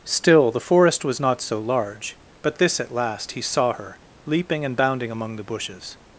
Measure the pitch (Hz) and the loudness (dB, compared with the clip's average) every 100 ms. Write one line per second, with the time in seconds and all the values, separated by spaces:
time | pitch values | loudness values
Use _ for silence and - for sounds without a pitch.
0 | - - - 160 123 117 - 175 175 - | -4 0 6 8 6 0 2 6 6 4
1 | 143 120 135 123 - 110 110 127 101 107 | -4 0 0 -2 -4 -4 0 -2 -2 -8
2 | - - - - 151 - 175 - - 120 | -14 -14 -20 -6 -6 2 0 2 -4 -2
3 | 120 104 - 127 - - 123 107 98 - | -4 -4 -10 -8 -2 0 0 0 -10 -18
4 | - - - 160 175 151 143 123 135 131 | -20 -16 -4 -2 -2 -4 -2 0 0 0
5 | 120 113 110 110 104 110 - 92 - - | -6 -6 -8 -8 -8 -8 -8 -12 -16 -18
6 | - | -20